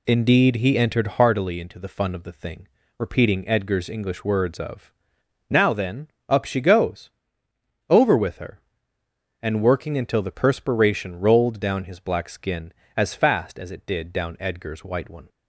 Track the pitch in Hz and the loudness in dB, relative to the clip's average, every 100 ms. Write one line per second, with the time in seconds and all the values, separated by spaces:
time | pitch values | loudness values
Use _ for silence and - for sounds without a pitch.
0 | - 117 117 127 127 113 131 135 117 120 | 2 2 4 6 4 2 0 2 0 0
1 | 107 - 120 101 92 87 87 - 92 - | -4 2 2 4 -2 -6 -10 -14 -14 -6
2 | 95 90 90 - 85 82 - _ _ _ | -4 -4 -10 -12 -12 -12 -20 _ _ _
3 | 117 - 113 95 95 110 98 95 87 110 | -4 2 2 2 -2 -4 -2 -4 -4 -8
4 | 95 90 104 101 90 85 82 - _ _ | -8 -6 -2 -2 -2 -6 -10 -12 _ _
5 | _ _ _ _ _ 139 196 104 92 113 | _ _ _ _ _ 2 2 0 -4 -8
6 | 151 _ - 135 - 131 139 220 120 - | -14 _ -2 -2 0 -2 4 4 2 -6
7 | - _ _ _ _ _ _ _ _ 180 | -20 _ _ _ _ _ _ _ _ 4
8 | 247 131 95 - 80 - _ _ _ _ | 6 2 0 -6 -16 -16 _ _ _ _
9 | _ _ _ _ 110 110 113 131 151 143 | _ _ _ _ -4 2 4 2 0 -6
10 | 123 113 92 - 131 139 - 117 107 101 | -2 -2 -2 0 0 0 -2 2 2 2
11 | 95 87 101 117 120 107 101 95 92 90 | -8 0 4 6 4 -2 -4 -4 -6 -10
12 | - 87 82 - 95 85 82 _ _ - | -4 -4 -4 -8 -6 -6 -8 _ _ -4
13 | 104 - 151 123 - - 90 92 - 87 | -4 0 0 0 -6 -14 -12 -12 -6 -6
14 | 82 90 85 80 95 85 76 80 - 90 | -4 -6 -6 -6 -8 -8 -12 -12 -8 -8
15 | 76 82 - _ | -8 -18 -20 _